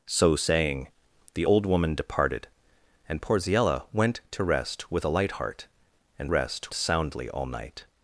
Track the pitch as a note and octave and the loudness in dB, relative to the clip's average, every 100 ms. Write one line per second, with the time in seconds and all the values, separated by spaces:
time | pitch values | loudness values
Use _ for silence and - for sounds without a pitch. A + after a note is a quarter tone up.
0 | - - F2 D2 - E2 D#2 C#2 C2 _ | -4 4 4 4 2 2 2 -2 -8 _
1 | _ _ _ - E2 G#2 G2+ F2+ E2 D#2 | _ _ _ -2 4 4 4 2 2 -2
2 | - - C#2 A#1+ - _ _ _ _ _ | -4 0 0 -2 -10 _ _ _ _ _
3 | - D#2+ - G#2+ F2 G#2 G#2 C2 - G#2 | -8 -6 0 0 2 2 2 0 -2 0
4 | A2+ A#2 _ - F2+ C#2+ A#1+ - - E2+ | 0 0 _ -4 2 2 0 -10 -4 -2
5 | D2+ E2 G2 - A1+ - - _ _ _ | 2 0 0 -4 -8 -8 -20 _ _ _
6 | _ - C#2+ D#2 C2 - - - - E2 | _ -10 0 0 0 -6 -10 -6 0 0
7 | D#2 - B1 - C2 A#1 - - - _ | 0 -4 -8 -6 -6 -6 -10 -16 -20 _